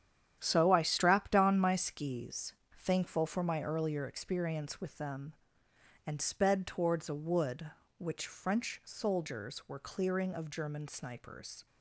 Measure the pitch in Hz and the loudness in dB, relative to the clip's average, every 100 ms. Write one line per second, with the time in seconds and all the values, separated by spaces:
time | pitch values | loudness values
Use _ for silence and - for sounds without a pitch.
0 | _ _ _ _ - 170 170 180 160 - | _ _ _ _ 2 6 6 6 4 4
1 | 175 202 - 202 190 190 185 185 - - | 4 4 4 6 6 6 4 2 -2 -4
2 | 143 123 117 - - _ _ - - 185 | -4 -4 -6 -8 -10 _ _ -6 2 2
3 | 175 160 160 180 170 160 139 160 160 147 | 2 0 0 0 0 0 0 0 0 -2
4 | 139 - - 180 170 160 147 - 175 - | -4 -8 -4 -2 0 -2 -6 -8 -10 -6
5 | 147 139 143 - _ _ _ _ _ _ | -6 -6 -10 -14 _ _ _ _ _ _
6 | - 151 - - 196 196 185 - 170 165 | -8 -6 -6 2 4 4 0 0 2 2
7 | - 147 160 175 143 123 156 - _ _ | -2 -6 2 2 2 -2 -10 -16 _ _
8 | 170 - - - 185 220 - - - - | -8 -6 -10 -6 0 0 -2 -10 -14 -4
9 | 214 185 156 117 107 - - 139 - - | 0 0 -2 -8 -8 -10 -12 -12 -8 -2
10 | 185 185 185 160 156 165 151 147 147 - | 0 0 -2 -4 -6 -4 -4 -4 -8 -10
11 | 131 120 - - - - - _ | -12 -12 -14 -14 -14 -16 -20 _